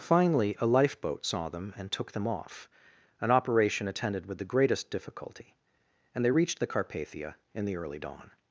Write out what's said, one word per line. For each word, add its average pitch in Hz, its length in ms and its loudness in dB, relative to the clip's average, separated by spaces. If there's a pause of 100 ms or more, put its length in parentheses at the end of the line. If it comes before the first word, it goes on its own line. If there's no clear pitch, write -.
Finally 165 580 4
a 117 60 0
lifeboat 123 600 2
saw 85 220 -4
them 87 300 -10
and 98 140 -10
took - 200 -8
them 104 160 -4
off, - 400 -8 (540)
an 113 80 0
operation 113 580 4
attended 98 380 -4
with 95 140 -8
the - 40 -6
greatest 127 460 2
difficulty, - 640 -10 (640)
and 123 100 0
they 120 60 4
reached 160 300 2
the 117 80 0
Carpathia 78 680 -6 (180)
in 104 120 -4
the 101 100 -2
early 76 240 -6
dawn. 71 320 -12 (220)